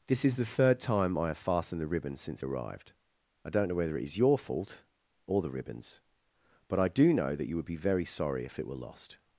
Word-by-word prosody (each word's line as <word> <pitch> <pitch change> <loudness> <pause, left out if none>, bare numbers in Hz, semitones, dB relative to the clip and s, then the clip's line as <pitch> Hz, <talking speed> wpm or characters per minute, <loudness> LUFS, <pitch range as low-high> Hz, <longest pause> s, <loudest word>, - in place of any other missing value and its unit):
"This 130 +1 +4
is 135 -2 +5
the 125 -1 0
third 130 +2 +4
time 95 -7 +1
I 85 +1 0
have 80 - -4
fastened 85 -2 -1
the 80 - -3
ribbon 75 -4 -3
since 65 - -6
arrived; 65 -2 -7 0.5
I - - -8
don't 100 -3 +1
know 90 - -2
whether 85 -3 -1
it - - -4
is 70 - -7
your 135 +4 +6
fault 135 - -7 0.4
or 100 +1 +2
the 80 - -6
ribbon's, 65 -2 -9 0.7
but 95 - 0
I 95 -1 +4
do 150 - +6
know 70 - +1
that 75 - -4
you 85 - -4
would 80 - -3
be 85 - -6
very 90 +2 0
sorry 70 -4 -2
if 65 - -13
it - - -5
were 65 - -8
lost." 60 -2 -11
85 Hz, 235 wpm, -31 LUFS, 70-105 Hz, 0.7 s, your